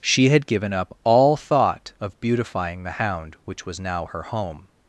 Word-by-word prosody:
She 130 0 +5
had 150 0 +4
given 105 -3 -2
up 90 -1 -5
all 130 +6 +6
thought - - 0
of 105 -2 -9
beautifying 95 -7 -3
the 90 - -8
hound 85 -8 -5
which - - -12
was - - -10
now 90 -3 -5
her 85 - -10
home. 95 -9 -8
100 Hz, 185 wpm, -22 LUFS, 90-120 Hz, -, all